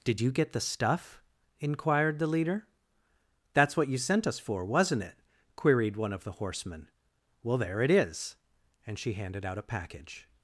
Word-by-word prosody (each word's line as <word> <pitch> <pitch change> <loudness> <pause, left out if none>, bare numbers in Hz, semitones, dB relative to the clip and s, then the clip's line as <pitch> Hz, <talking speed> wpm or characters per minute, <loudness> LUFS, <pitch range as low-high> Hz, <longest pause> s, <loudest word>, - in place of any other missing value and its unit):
"Did 115 -3 0
you 125 +3 +2
get 155 +2 0
the - - -2
stuff?" - - -1 0.4
inquired 150 +1 +2
the 165 - +1
leader. 165 +6 0 0.9
"That's 145 0 +5
what 155 -4 +3
you 130 -1 -1
sent 190 - +2
us - - -1
for, 100 -5 -4
wasn't 155 - +3
it?" 85 -6 -12 0.4
queried 115 -7 +4
one 110 -2 -2
of 95 - -9
the - - -8
horsemen. 80 -5 -8 0.5
"Well, 120 +2 0
there 110 -1 -2
it 130 - +3
is," 85 - +3 0.5
and 105 -2 -8
she 120 - -3
handed 100 -1 -8
out 95 +1 -5
a - - -6
package. 105 - -10
125 Hz, 180 wpm, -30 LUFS, 100-155 Hz, 0.9 s, That's